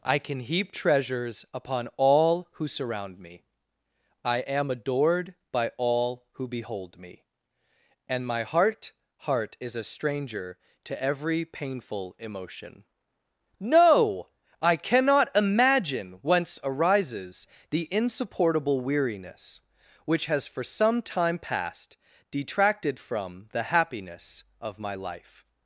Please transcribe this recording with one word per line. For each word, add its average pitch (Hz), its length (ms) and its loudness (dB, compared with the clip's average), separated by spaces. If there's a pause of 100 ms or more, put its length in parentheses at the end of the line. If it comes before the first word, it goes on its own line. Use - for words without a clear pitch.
I 135 140 2
can 143 240 -4
heap 170 300 -2
treasures 123 800 0
upon 123 420 -4
all 160 580 6
who 156 140 -4
surround 101 520 -4
me. 87 240 -18 (800)
I 120 140 2
am 139 320 -2
adored 147 640 0 (160)
by 117 260 0
all 120 560 0
who 131 140 -6
behold 110 500 -8
me, 90 280 -18 (840)
and 127 180 -2
my 117 180 -2
heart 185 500 0 (340)
heart 120 320 -2
is 120 160 -8
a 113 80 -4
stranger 113 760 -4 (280)
to 123 180 -6
every 151 420 -2
painful 113 720 -8
emotion. 98 680 -12 (760)
No! 214 680 6 (340)
I 170 120 4
cannot 262 600 4
imagine 196 880 2
whence 170 400 2
arises 135 840 0 (240)
the 165 220 0
insupportable 165 880 2
weariness 123 800 -2 (440)
which 160 200 0
has 147 220 0
for - 160 -6
some 226 400 2
time 170 340 0
past - 600 -6 (340)
detracted 151 680 0
from 98 520 -8
the 117 120 -2
happiness 107 800 -2 (160)
of 104 200 -8
my 101 160 -6
life." 90 500 -10 (200)